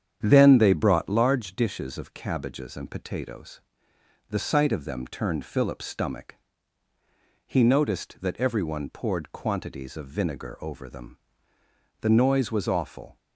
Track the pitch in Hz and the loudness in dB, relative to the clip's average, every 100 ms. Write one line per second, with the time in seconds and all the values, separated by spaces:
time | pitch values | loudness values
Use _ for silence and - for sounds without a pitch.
0 | _ _ 107 139 143 127 107 85 104 85 | _ _ 6 8 10 8 6 4 4 2
1 | - 107 123 135 107 - 113 - 67 80 | 2 0 2 0 -6 -2 -2 -2 -8 -8
2 | 73 - 107 82 69 64 64 76 71 - | -12 -10 -6 -4 -6 -10 -12 -10 -8 -10
3 | - 90 67 57 69 - _ _ _ _ | -8 -8 -6 -12 -16 -20 _ _ _ _
4 | _ _ _ 104 - 151 147 98 71 64 | _ _ _ -4 0 2 2 -2 -4 -8
5 | 64 - 101 80 - 127 110 - - - | -8 -4 -2 -2 -4 -2 -2 -4 -12 -6
6 | 80 60 - _ _ _ _ _ _ _ | -6 -6 -14 _ _ _ _ _ _ _
7 | _ _ _ _ _ 135 120 139 131 90 | _ _ _ _ _ 2 4 4 0 -4
8 | - - 92 - 127 110 80 78 69 - | -6 -6 -6 -2 -2 -2 -4 -4 -8 -6
9 | 117 90 76 - 107 101 80 67 65 80 | -4 -4 -6 -8 -4 -4 -6 -10 -10 -12
10 | 69 78 87 67 62 57 80 71 64 65 | -8 -4 -4 -4 -10 -10 -10 -10 -14 -14
11 | 58 62 _ _ _ _ _ _ _ _ | -16 -20 _ _ _ _ _ _ _ _
12 | 110 110 131 135 120 110 95 90 76 - | 2 4 4 2 0 -2 0 -2 -4 -12
13 | 55 _ _ | -18 _ _